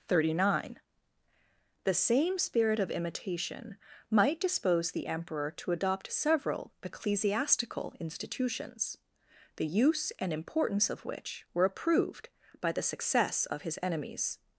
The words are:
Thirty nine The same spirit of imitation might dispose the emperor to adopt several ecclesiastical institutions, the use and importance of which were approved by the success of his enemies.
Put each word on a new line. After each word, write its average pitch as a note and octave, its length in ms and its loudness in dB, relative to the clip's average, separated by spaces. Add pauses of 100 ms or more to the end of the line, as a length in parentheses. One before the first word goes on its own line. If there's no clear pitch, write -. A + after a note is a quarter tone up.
Thirty E3+ 440 4
nine - 280 -2 (1040)
The F#3+ 100 2
same D#4 440 2
spirit A3 420 2
of F#3 100 0
imitation - 880 -4 (320)
might A3 300 4
dispose F3 520 2
the - 160 -4
emperor D#3+ 500 -4
to - 140 -4
adopt F#3+ 400 -2
several - 600 0 (100)
ecclesiastical - 1160 -2
institutions, - 960 -4 (600)
the D#3+ 100 0
use A#3+ 520 2
and F3+ 140 0
importance G3+ 560 0
of - 160 -6
which - 480 -8
were F3 120 4
approved - 640 0 (300)
by E3 120 0
the F3+ 100 -2
success - 640 0
of - 160 -6
his D#3+ 200 -6
enemies. - 580 -4 (200)